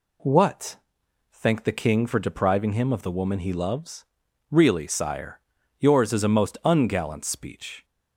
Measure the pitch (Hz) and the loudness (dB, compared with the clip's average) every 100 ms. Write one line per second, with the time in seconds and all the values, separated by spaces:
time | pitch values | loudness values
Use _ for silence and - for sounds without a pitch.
0 | _ _ 143 147 190 - - - _ _ | _ _ 2 2 2 -2 -16 -18 _ _
1 | _ _ _ _ 117 110 - - 120 110 | _ _ _ _ -2 0 -4 0 2 2
2 | 117 117 98 - 98 98 107 107 127 113 | 2 -2 -2 0 2 2 0 -2 -2 -2
3 | 95 90 95 98 92 87 90 131 165 - | -4 -4 -2 -2 -4 -4 -4 -6 -10 -18
4 | _ _ _ _ _ 151 151 87 73 - | _ _ _ _ _ 4 4 2 -4 -6
5 | 76 69 73 - _ _ _ _ 135 143 | -4 -6 -10 -16 _ _ _ _ 4 4
6 | 110 113 104 110 101 - 156 170 113 92 | 2 0 2 2 0 -2 0 2 2 -2
7 | 76 76 - - - - - - _ _ | -4 -8 -10 -10 -12 -16 -18 -20 _ _
8 | _ | _